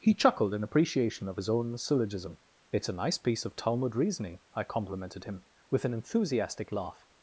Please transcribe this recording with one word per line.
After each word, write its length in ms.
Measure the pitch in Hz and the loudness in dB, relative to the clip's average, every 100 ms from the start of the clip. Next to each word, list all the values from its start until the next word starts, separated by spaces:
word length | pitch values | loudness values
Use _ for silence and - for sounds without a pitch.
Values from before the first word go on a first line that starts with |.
He 140 | - | 4
chuckled 400 | 214 262 - 104 | 6 4 4 0
in 80 | 104 | 0
appreciation 640 | 107 151 165 139 113 - 98 | 2 4 4 2 0 0 -6
of 80 | |
his 120 | 92 98 | -4 0
own 300 | 113 117 117 | 0 0 -6
syllogism 600 | - 139 110 98 87 85 _ _ _ | 0 2 2 -2 -8 -14 _ _ _
"It's 180 | 104 - | -2 -2
a 60 | |
nice 240 | 90 117 - | -2 -2 0
piece 260 | 135 113 | 0 -2
of 120 | 101 - | -4 -2
Talmud 400 | 113 120 131 110 | 0 0 0 0
reasoning," 420 | 190 196 95 87 _ | 0 -2 -6 -8 _
I 80 | - | -6
complimented 640 | 104 113 95 95 92 92 | -2 -2 -2 -6 -6 -10
him, 180 | - 95 - _ _ | -10 -10 -12 _ _
with 140 | 127 | 0
an 80 | 123 | 0
enthusiastic 760 | 113 - 226 185 123 95 - 107 | -2 0 0 2 0 0 -4 -6
laugh. 340 | 101 87 - _ _ | -4 -6 -10 _ _